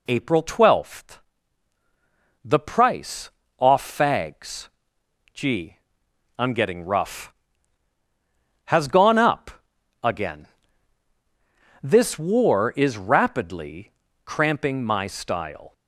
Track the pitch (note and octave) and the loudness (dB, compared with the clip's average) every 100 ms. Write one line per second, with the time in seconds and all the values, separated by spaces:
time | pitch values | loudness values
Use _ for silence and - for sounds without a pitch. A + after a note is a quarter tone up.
0 | - A#2+ - D#3+ D#3+ - A3 F#2+ - - | -2 -4 0 0 0 4 6 4 -2 -20
1 | _ - _ _ _ _ _ _ _ _ | _ -20 _ _ _ _ _ _ _ _
2 | _ _ _ _ A2 C#3+ - - A#3+ E2+ | _ _ _ _ -2 -2 0 2 2 2
3 | D2+ - - _ _ _ B2+ C3+ - - | -12 -16 -16 _ _ _ 4 4 0 0
4 | C#3+ B2 D#2 - - - - _ _ _ | 0 0 -4 -12 -16 -16 -16 _ _ _
5 | _ _ _ - C#3+ A2 D#2+ _ _ _ | _ _ _ -6 -4 -4 -8 _ _ _
6 | _ _ _ - B2 A2+ G2+ F2 E2+ G2 | _ _ _ -6 -4 0 -2 -4 -2 -2
7 | E2+ - - _ _ _ _ _ _ _ | -2 -10 -20 _ _ _ _ _ _ _
8 | _ _ _ _ _ _ - E3 C#3 F#3 | _ _ _ _ _ _ -2 0 2 4
9 | G#3 A3+ A#3 - - - _ _ _ _ | 6 4 2 0 -10 -20 _ _ _ _
10 | A#2+ G2+ F#2+ D2+ D2+ _ _ _ _ _ | -4 -2 -8 -8 -20 _ _ _ _ _
11 | _ _ _ _ _ _ _ _ C3+ G#3+ | _ _ _ _ _ _ _ _ 2 4
12 | A#3+ - D#3+ A#3 G#3+ G2+ A#2 - C#3 A2 | 4 -6 -2 2 4 2 0 0 -2 -2
13 | F#2+ D3+ B3 - F2 F2 D2 D#2+ - _ | 2 2 2 -4 -8 -10 -12 -14 -20 _
14 | _ _ - - D3+ D3+ C#3+ C3+ A2+ G#2 | _ _ -12 -4 -2 -2 -4 -4 -4 -4
15 | G2 - - F2+ D#2 D2 - _ | -4 -10 -8 -6 -6 -14 -20 _